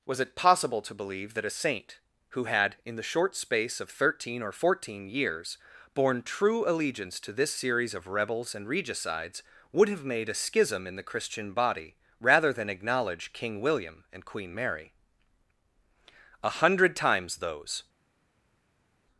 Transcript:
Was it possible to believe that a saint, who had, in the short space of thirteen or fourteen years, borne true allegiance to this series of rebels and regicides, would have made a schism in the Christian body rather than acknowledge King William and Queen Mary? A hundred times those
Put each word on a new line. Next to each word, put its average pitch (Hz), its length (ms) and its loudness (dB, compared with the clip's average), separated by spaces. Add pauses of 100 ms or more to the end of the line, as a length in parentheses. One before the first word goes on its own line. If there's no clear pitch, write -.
Was 131 140 -2
it 131 160 -2
possible 151 460 4
to - 140 -12
believe 101 400 -6
that 107 100 0
a 101 60 -2
saint, - 480 -4 (300)
who 127 160 -4
had, 104 400 2
in 117 100 -8
the 110 80 -8
short 180 320 0
space 117 440 -2
of 98 100 -8
thirteen 123 520 0
or 104 100 -4
fourteen 110 560 0
years, 95 520 -4 (340)
borne 131 300 2
true 220 440 2
allegiance 127 520 -2
to - 140 -10
this 120 200 0
series 120 400 0
of 92 140 -8
rebels 107 480 -2
and 104 120 -10
regicides, 95 760 -6 (280)
would 202 180 6
have 185 140 -6
made 113 260 -2
a 104 40 -4
schism 110 540 0
in 92 80 -8
the 95 80 -10
Christian 107 500 -6
body 95 420 0 (240)
rather 143 320 8
than 110 180 -2
acknowledge 101 640 -2
King 110 280 -6
William 101 500 -2
and 92 140 -16
Queen 92 320 -8
Mary? 101 380 -6 (1500)
A 107 60 2
hundred 180 460 4
times 101 420 0
those 80 460 -6 (1400)